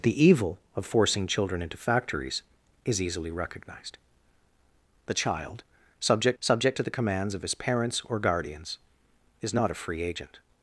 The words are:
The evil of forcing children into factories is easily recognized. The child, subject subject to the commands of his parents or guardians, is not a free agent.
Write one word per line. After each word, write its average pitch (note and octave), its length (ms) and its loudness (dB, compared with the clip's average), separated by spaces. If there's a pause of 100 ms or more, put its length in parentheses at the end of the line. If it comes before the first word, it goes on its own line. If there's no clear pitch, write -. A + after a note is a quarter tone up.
The B2 200 4
evil A#2+ 360 6 (160)
of G2 100 -4
forcing G2+ 420 2
children F#2 340 -2
into E2 160 -8
factories D2+ 640 -2 (440)
is G2 160 0
easily E2 280 -4
recognized. - 680 -10 (1080)
The A2+ 80 -4
child, G2+ 500 -4 (360)
subject A#2+ 400 4
subject B2 380 2
to C3 60 -2
the G#2+ 80 -4
commands G2 440 -2
of F2+ 60 -6
his - 140 -6
parents A#2+ 500 -2
or A2 140 -4
guardians, E2+ 580 -2 (640)
is A2 120 -4
not A2+ 180 2
a E2 40 -4
free E2 260 -6
agent. - 380 -6 (240)